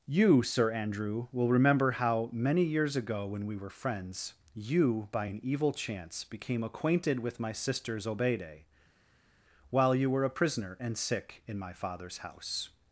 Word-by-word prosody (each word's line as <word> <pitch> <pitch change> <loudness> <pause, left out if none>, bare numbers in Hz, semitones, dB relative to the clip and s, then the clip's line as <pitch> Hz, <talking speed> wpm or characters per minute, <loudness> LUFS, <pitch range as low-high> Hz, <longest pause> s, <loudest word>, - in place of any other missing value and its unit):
"You, 175 - +7
Sir 120 -1 +3
Andrew, 105 +1 -3
will 120 -2 +1
remember 135 +1 +6
how, 115 -1 +1
many 140 +10 +3
years 155 -3 +1
ago, 110 -5 -3
when 100 +1 -6
we 105 0 -5
were 100 -1 -9
friends, 95 -6 -5 0.2
you, 115 -2 +2
by 110 -3 -2
an 105 +1 -7
evil 145 +2 +1
chance, 100 - -6
became 115 +1 -5
acquainted 155 - 0
with 120 0 -6
my 110 -1 -3
sister 115 0 -2
Zobeide, 105 -8 -2 1.1
while 130 -1 +5
you 135 +1 +3
were 135 +1 +2
a 135 - +1
prisoner 120 - -1
and 115 -3 -5
sick - - -2
in 105 -3 -7
my 90 -2 -9
father's 90 0 -8
house. - - -5
115 Hz, 165 wpm, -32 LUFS, 105-135 Hz, 1.1 s, You